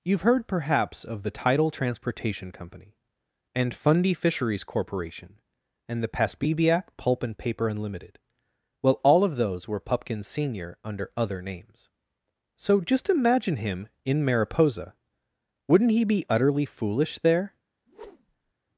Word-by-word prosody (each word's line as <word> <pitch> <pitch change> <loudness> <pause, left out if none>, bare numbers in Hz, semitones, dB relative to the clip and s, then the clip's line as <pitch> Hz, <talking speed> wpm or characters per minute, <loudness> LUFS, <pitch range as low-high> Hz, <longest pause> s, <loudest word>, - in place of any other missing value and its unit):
You've 190 0 +1
heard 240 +4 +3
perhaps 160 -6 -1
of 110 -3 -8
the 105 - -3
Tidal 135 +8 +2
Transportation 115 -8 -5
Company, 90 +4 -17 0.6
and 125 -1 -1
Fundy 175 +5 +3
Fisheries 130 - -1
Corporation, 90 +1 -6 0.5
and 115 0 -4
the - - 0
Paspebiac 160 - +1
Pulp 125 0 0
and 115 -3 -5
Paper 115 -2 -2
Unlimited? 105 -4 -7 0.6
Well, 130 0 +4
all 150 +7 +7
of 190 -7 +1
those 95 -7 -2
were 105 -1 -3
Pupkin 115 -1 -4
senior 100 - -6
under 105 -2 -7
other 105 -5 -2
names. 90 -1 -12 0.7
So 200 0 +3
just 260 - +1
imagine 245 - +3
him 105 -1 -5
in 140 +2 0
Mariposa! 125 +3 +1 0.7
Wouldn't 195 +10 +6
he 230 +1 +4
be 210 -5 +1
utterly 140 +6 +3
foolish 125 +5 -2
there? 170 +4 +2
125 Hz, 130 wpm, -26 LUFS, 105-165 Hz, 0.7 s, all